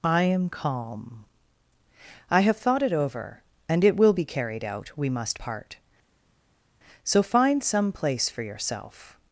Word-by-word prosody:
I 165 +1 +3
am 180 0 +1
calm. 120 -7 -7 1.1
I 180 +1 +6
have 215 +1 +3
thought 250 +5 +1
it 270 - +1
over, 140 -7 -4 0.3
and 165 +3 +2
it 205 -2 +6
will 215 0 +7
be 175 -4 -2
carried 115 -5 -6
out, 105 +7 -9
we 140 -2 -2
must 115 -4 -4
part; - - -10 1.3
so 200 - +4
find 255 +7 +3
some 205 -1 +1
place 135 -10 -1
for 120 - -8
yourself..." 105 0 -8
165 Hz, 150 wpm, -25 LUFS, -, 1.3 s, will